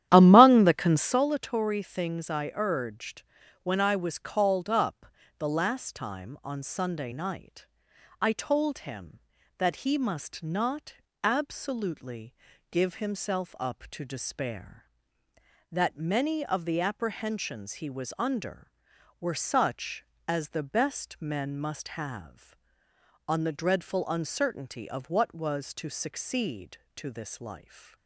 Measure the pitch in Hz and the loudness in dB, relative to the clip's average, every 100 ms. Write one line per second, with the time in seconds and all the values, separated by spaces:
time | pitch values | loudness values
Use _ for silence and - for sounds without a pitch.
0 | _ 180 185 208 262 240 185 160 170 156 | _ 12 12 12 12 12 8 6 2 2
1 | - 247 294 294 - 233 214 208 - - | 2 0 0 -2 -4 -4 -2 -4 -6 -6
2 | 170 165 165 156 147 - 214 151 120 107 | -4 -6 -6 -6 -6 -4 -2 -2 -4 -8
3 | - - _ _ - _ 180 190 202 202 | -16 -16 _ _ -20 _ -4 0 2 0
4 | 170 - - - 196 190 175 220 131 - | -2 -6 -6 0 2 2 0 0 0 -4
5 | - _ - _ 151 156 190 254 - - | -20 _ -20 _ -2 0 -2 -4 -10 -10
6 | 120 95 95 139 139 143 139 - 180 165 | -10 -8 -10 -12 -10 -8 -8 -6 -4 -4
7 | 127 127 185 156 - - - _ _ _ | -8 -6 -8 -8 -14 -20 -20 _ _ _
8 | - - 214 220 - 294 302 - - 107 | -20 -2 -2 -2 0 0 0 -4 -10 -12
9 | 85 - _ _ _ _ 180 - 269 285 | -14 -20 _ _ _ _ -2 0 -2 0
10 | 240 156 - - 160 180 240 302 - - | -2 -4 -8 -10 -6 -2 -2 -4 -12 -20
11 | _ _ 214 254 294 - - 240 196 - | _ _ 0 0 -4 -10 -8 -4 -4 -6
12 | 127 120 113 _ - _ _ 175 185 - | -10 -12 -12 _ -20 _ _ 0 0 -2
13 | 208 202 - 185 180 - 127 120 - - | -6 -6 -2 -4 -4 -6 -6 -6 -14 -12
14 | 135 131 - - 127 107 85 82 _ _ | -10 -8 -10 -6 -6 -6 -14 -20 _ _
15 | _ _ _ _ _ _ _ 170 180 - | _ _ _ _ _ _ _ 0 0 0
16 | 160 208 294 311 294 185 170 165 185 - | -2 0 0 -2 -2 -2 0 0 -2 -2
17 | 226 - 214 220 - 117 98 - 151 131 | -6 -4 -6 -6 -8 -10 -12 -10 -8 -8
18 | 127 - 247 254 110 71 - _ _ _ | -8 -6 -4 -4 -6 -12 -20 _ _ _
19 | _ _ 175 156 - 269 170 - - - | _ _ -6 -6 -2 0 0 -2 -12 -12
20 | _ _ - 170 151 160 139 214 277 - | _ _ -4 -4 -4 -6 -2 0 0 -4
21 | - - 151 147 139 143 151 147 - - | -14 -10 -6 -4 -4 -4 -6 -6 -10 -8
22 | 143 113 78 58 - _ _ _ _ _ | -8 -8 -12 -20 -20 _ _ _ _ _
23 | _ _ - 160 160 147 170 190 - 190 | _ _ -4 -2 -2 -2 0 0 -2 -4
24 | 160 170 160 - 285 - 131 127 107 131 | -2 -4 -4 -2 -4 -4 -12 -12 -8 -10
25 | 127 180 233 165 156 143 - - 151 - | -4 -2 -2 -2 -4 -4 -8 -10 -10 -8
26 | - - - 254 208 107 90 - _ - | -10 -10 -6 -4 -4 -6 -14 -20 _ -12
27 | 139 117 113 - 113 92 - - - _ | -12 -10 -14 -12 -12 -14 -16 -20 -20 _